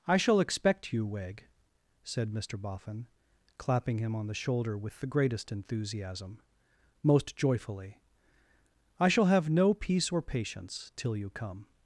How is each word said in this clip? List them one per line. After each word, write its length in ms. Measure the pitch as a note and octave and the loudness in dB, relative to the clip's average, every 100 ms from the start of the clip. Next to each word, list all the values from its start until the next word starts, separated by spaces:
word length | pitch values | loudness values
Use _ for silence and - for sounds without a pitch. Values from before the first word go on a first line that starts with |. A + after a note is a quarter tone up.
| - | 4
I 100 | F#3 | 4
shall 220 | - G#3 | 6 4
expect 520 | F3+ - G3 F#3+ - | 4 2 2 2 -2
you, 140 | A#2 | -4
Wegg,' 400 | G#2+ G#2 F#2 G#2+ _ _ _ _ _ _ | -4 -6 -10 -12 _ _ _ _ _ _
said 300 | - - G#2+ | -8 -4 -4
Mister 240 | A2 - G#2 | -4 -6 -8
Boffin, 480 | G2+ F#2+ - G#2+ A#2+ _ _ _ _ - | -8 -10 -10 -12 -14 _ _ _ _ -8
clapping 400 | - B2 - A2 | 0 0 0 -2
him 160 | A2+ | -2
on 100 | A2 | -2
the 80 | G#2+ | -4
shoulder 420 | G#2+ - B2 A2+ | -4 -2 -2 -2
with 240 | G#2 G#2 - | -4 -8 -8
the 60 | |
greatest 460 | C3+ D3 C3+ A2+ - | -2 2 2 0 -6
enthusiasm, 880 | G2+ - A2+ G#2 G#2+ F#2+ F#2 F#2+ A2 _ _ _ _ _ _ | -10 -6 -6 -6 -8 -8 -10 -12 -16 _ _ _ _ _ _
'most 320 | D3+ C#3+ - | 4 4 2
joyfully. 680 | - C#3+ B2 - G2 F#2+ - _ _ _ _ _ _ _ _ _ _ | 0 0 0 -4 -12 -12 -18 _ _ _ _ _ _ _ _ _ _
I 100 | F3+ | 4
shall 160 | A#3 | 6
have 240 | F#3 F#3+ D#3 | 6 6 4
no 240 | D#3+ F#3+ | 4 4
peace 360 | G#3 - F#3 - | 4 0 0 2
or 120 | F3 | -2
patience 680 | - B2+ G#2+ G2 F2+ - - | -2 -4 -4 -10 -12 -14 -14
till 200 | - B2 | -8 -4
you 140 | G#2+ G2 | -4 -6
come. 380 | - A2 F#2 G#2 _ | -10 -10 -12 -18 _